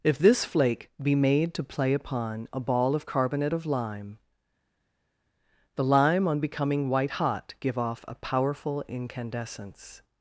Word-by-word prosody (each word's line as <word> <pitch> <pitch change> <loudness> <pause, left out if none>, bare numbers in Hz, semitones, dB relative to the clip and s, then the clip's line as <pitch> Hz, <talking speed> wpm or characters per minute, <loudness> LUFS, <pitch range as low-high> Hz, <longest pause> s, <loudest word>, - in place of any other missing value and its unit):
If 155 -3 +3
this 205 - +7
flake 130 -8 +1
be 145 0 +2
made 140 +4 +3
to - - -4
play 135 0 -1
upon 115 -5 -4
a 130 - -5
ball 125 +2 +1
of 150 - -4
carbonate 145 +3 0
of 165 0 -2
lime, 110 -7 -4 1.6
the 135 - 0
lime 145 +7 +5
on 150 -2 0
becoming 145 -2 -1
white 135 +1 +1
hot - - -2
give 130 -2 -2
off 115 -1 -3
a 115 - -10
powerful 145 +3 -2
incandescence. 120 -5 -9
135 Hz, 145 wpm, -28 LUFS, 120-145 Hz, 1.6 s, this